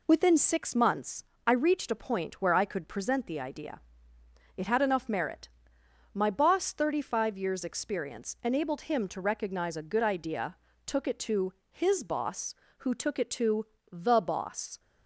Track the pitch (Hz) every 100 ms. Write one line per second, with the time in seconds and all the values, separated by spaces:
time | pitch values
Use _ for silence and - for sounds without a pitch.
0 | - 320 370 320 - 330 - 240 226 151
1 | 127 - _ _ - 247 320 370 - 220
2 | - 214 156 - 185 170 202 196 156 208
3 | 190 269 - 151 131 147 147 - - -
4 | - - - - _ - 190 247 277 262
5 | - 196 156 - - _ _ _ _ _
6 | _ 202 214 196 311 381 - - 302 294
7 | - 226 220 190 190 185 175 - - 190
8 | 143 117 123 - 233 262 311 294 - 294
9 | 190 190 190 220 208 185 170 160 156 214
10 | 220 185 160 143 131 - _ _ - 269
11 | - 240 - 208 185 _ _ - 359 381
12 | 185 139 117 190 - - _ _ 254 247
13 | 302 285 233 - 226 214 214 _ _ 175
14 | 180 233 170 156 - - - - _ _